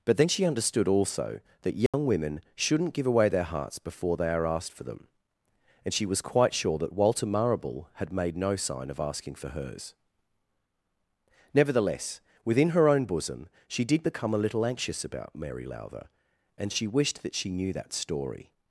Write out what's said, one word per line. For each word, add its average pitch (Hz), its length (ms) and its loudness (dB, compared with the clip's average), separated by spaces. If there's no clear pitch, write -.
But 113 140 4
then 151 100 6
she 190 180 0
understood 113 420 2
also 92 540 2
that - 140 -2
young 131 300 0
women 78 360 0
shouldn't 156 400 0
give 135 120 -2
away 117 220 6
their 90 140 2
hearts 78 360 -6
before 85 380 -2
they 82 120 0
are 82 180 0
asked 82 260 -4
for - 100 -16
them; 57 260 -12
and 92 80 -2
she 107 140 0
was 95 160 0
quite - 320 2
sure 80 240 0
that 80 160 0
Walter 104 320 2
Marrable 101 680 -2
had 90 160 -6
made 90 240 -2
no 95 200 0
sign 67 340 -6
of 69 100 -8
asking 71 360 -6
for 71 140 -12
hers. 67 440 -10
Nevertheless, 123 680 2
within 127 260 4
her 160 200 6
own 139 160 4
bosom 76 420 -4
she - 180 -2
did 151 160 2
become 120 320 -2
a 104 80 2
little 110 240 0
anxious 120 400 -4
about 53 300 -10
Mary 64 300 -8
Lowther, 55 440 -12
and 101 160 -4
she 113 140 -2
wished 139 340 0
that - 140 -6
she - 140 -4
knew 92 220 -2
that - 220 -8
story. 67 580 -6